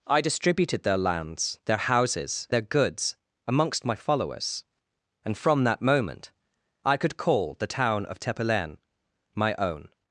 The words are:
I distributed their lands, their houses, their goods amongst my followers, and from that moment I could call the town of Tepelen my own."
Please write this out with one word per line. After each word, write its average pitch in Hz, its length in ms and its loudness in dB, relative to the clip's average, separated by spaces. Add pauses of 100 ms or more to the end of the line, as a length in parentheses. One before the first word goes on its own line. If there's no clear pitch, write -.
I 147 140 4
distributed 165 600 0
their 98 140 2
lands, 82 680 -2
their 107 120 2
houses, 120 760 0
their 117 80 2
goods 110 560 -2 (300)
amongst 147 380 0
my 117 100 0
followers, - 720 -4 (600)
and 110 120 -2
from 147 280 2
that 113 160 2
moment 120 500 0 (540)
I 139 120 2
could 156 200 -2
call 98 420 0
the 107 80 -2
town 110 400 0
of - 120 -10
Tepelen 110 600 -2 (560)
my 107 240 0
own." 87 300 -2 (220)